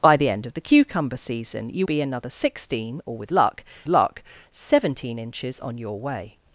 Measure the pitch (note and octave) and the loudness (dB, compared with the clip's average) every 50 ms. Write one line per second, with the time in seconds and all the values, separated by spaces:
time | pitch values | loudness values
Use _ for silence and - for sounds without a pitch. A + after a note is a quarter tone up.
0 | - D#3+ D3+ C#3 C#3+ B2 G2 G2+ A#2+ A#2+ - E3 _ - D4 D4 C#4 - - F#3 | 8 8 6 6 4 0 0 -2 -6 -8 -10 -12 _ 4 6 6 6 4 0 -4
1 | D3+ B2 B2 B2 - - A#2+ A#2 A2+ - - A2 A2 A#2+ - F#3 F#3+ F3 D#3 D3 | -2 -2 -4 -6 -6 -6 -6 -4 -4 -4 -4 -4 -8 -6 -2 -2 -2 0 0 -2
2 | C#3+ C#3 C3 B2 - B2 - - - C#4 _ - - - C#3 A2+ A2 A2+ A#2+ D#3+ | -2 -2 -4 -6 -6 -8 -4 -2 -2 -2 _ -2 -6 -4 -4 -6 -4 -6 -10 -10
3 | - - A#2 A2+ G#2+ - E3+ F#3+ A#2+ - - - - - - - - D3+ F3+ D3 | -10 -10 -10 -10 -6 0 2 4 4 4 2 -6 -20 -20 -20 -14 -4 2 4 4
4 | F#2+ - _ - - - - - - _ - - - - D4 C#4+ A#3+ D#3+ C3 - | 4 2 _ -10 -20 -20 -20 -20 -20 _ -10 -8 0 4 4 4 4 2 -2 -2
5 | - B2 A#2 A#2 A2+ A#2 - - - B2+ B2+ - - - A#2 A#2+ A#2 G#2 G#2 G2+ | -6 -8 -8 -8 -8 -10 -10 -8 -8 -8 -8 -8 -8 -8 -8 -8 -8 -8 -8 -6
6 | A#2+ C#3+ C3 G#2 F2+ A2+ _ _ _ _ | -6 -6 -6 -6 -8 -12 _ _ _ _